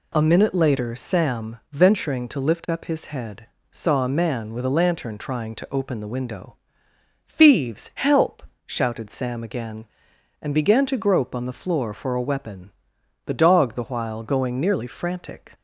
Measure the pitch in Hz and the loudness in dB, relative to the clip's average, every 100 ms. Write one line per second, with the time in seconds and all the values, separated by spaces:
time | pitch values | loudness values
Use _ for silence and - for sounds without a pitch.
0 | _ 156 156 175 214 180 160 131 120 117 | _ 0 4 4 4 4 2 2 -2 -6
1 | - 180 151 117 110 113 _ 143 185 208 | -2 0 0 -2 -6 -10 _ 4 4 4
2 | - 131 123 139 135 170 - 165 - 160 | -2 -4 -4 -2 0 0 -2 -4 -4 -8
3 | - 143 113 101 - _ _ - 175 139 | -6 -6 -6 -10 -18 _ _ -4 2 2
4 | 127 143 175 127 107 117 127 147 180 170 | 2 0 0 0 -4 -4 0 2 2 0
5 | 120 104 - 123 113 113 - 139 131 117 | -6 -8 -6 -4 -4 -8 -4 -4 -4 -6
6 | 104 127 123 101 - - _ _ _ _ | -4 -4 -4 -8 -12 -20 _ _ _ _
7 | _ _ _ - 311 220 120 107 - - | _ _ _ 8 8 8 0 -8 -12 -4
8 | 277 285 - - - _ - - 127 120 | 2 4 2 -2 -20 _ -10 -2 -2 -2
9 | 107 - 123 120 113 123 113 110 110 _ | -10 -6 -6 -4 -6 -6 -6 -10 -12 _
10 | _ _ _ _ 147 147 151 240 277 247 | _ _ _ _ -2 0 4 2 2 0
11 | 202 180 123 127 123 - 185 165 113 104 | 2 2 0 -4 -6 -6 -2 -2 -2 -4
12 | 135 127 127 139 - 95 92 _ _ _ | -4 -2 -2 -4 -6 -12 -16 _ _ _
13 | _ _ - 127 165 180 127 123 117 120 | _ _ -6 2 4 4 2 -2 -6 -4
14 | 113 110 113 135 127 123 170 180 123 - | -4 -6 -2 -2 0 -2 -2 -2 -4 -6
15 | 175 180 - - - - | -6 -6 -10 -16 -18 -20